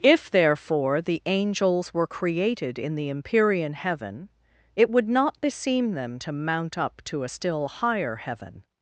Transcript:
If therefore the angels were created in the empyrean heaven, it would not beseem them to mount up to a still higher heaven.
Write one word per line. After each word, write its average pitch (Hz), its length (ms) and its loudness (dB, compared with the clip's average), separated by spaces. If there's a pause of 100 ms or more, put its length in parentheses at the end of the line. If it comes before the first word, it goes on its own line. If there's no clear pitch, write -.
If 302 300 6
therefore 151 720 2
the 170 240 -2
angels 196 640 0
were 170 140 0
created 175 720 -2
in 151 160 -4
the 147 160 -4
empyrean 175 640 2
heaven, 147 560 -6 (460)
it 226 140 6
would 226 180 2
not 262 340 0
beseem 254 520 0
them 123 260 -6
to 156 120 -8
mount 160 460 -4
up 147 280 -4
to 139 180 -4
a 123 60 -6
still 156 380 -4
higher 180 500 -2
heaven. 110 460 -10 (200)